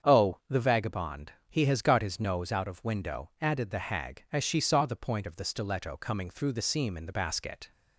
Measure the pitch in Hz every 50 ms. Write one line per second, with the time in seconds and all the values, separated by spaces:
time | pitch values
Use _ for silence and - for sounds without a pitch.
0 | - 143 139 117 104 95 87 _ _ _ 139 131 117 131 120 113 107 110 - 92
1 | 85 78 71 71 73 - - _ _ _ - 160 151 135 139 113 - - 131 120
2 | 113 98 - - 110 101 92 87 87 - 113 98 95 101 90 - - 117 110 101
3 | 90 85 69 60 71 - _ _ 160 156 151 135 117 95 110 95 - - - 85
4 | 67 - - - - _ - 147 - - - 160 - - 160 143 151 127 117 -
5 | - - 113 104 98 95 85 - 95 - - - 104 98 98 92 - 85 67 -
6 | - - 110 101 92 90 - - 143 143 123 113 - - - 156 139 110 90 80
7 | 82 85 - 101 92 80 - - - - - _ - - _ _ _ _ _